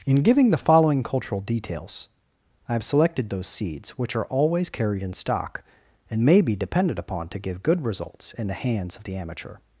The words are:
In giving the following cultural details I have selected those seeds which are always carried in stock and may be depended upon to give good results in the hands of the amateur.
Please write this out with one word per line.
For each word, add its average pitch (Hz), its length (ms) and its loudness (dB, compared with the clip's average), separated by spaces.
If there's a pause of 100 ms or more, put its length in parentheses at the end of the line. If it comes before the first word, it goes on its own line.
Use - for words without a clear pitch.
In 139 200 4
giving 254 260 6
the 160 80 4
following 156 460 6
cultural 120 380 -4
details 101 680 -6 (580)
I 123 60 -2
have 117 100 0
selected 143 460 2
those 92 160 -4
seeds - 540 -4
which 123 160 -4
are 113 100 -2
always 165 420 0
carried 104 360 -2
in 92 100 -4
stock 92 500 -4 (460)
and 113 160 0
may 175 160 8
be 120 140 0
depended 110 420 -2
upon 85 320 -6
to 98 100 -10
give 92 220 -6
good 160 240 0
results - 500 -6
in 113 120 -4
the 95 80 -4
hands 104 400 -4
of - 80 -20
the 95 120 -8
amateur. 85 460 -10 (200)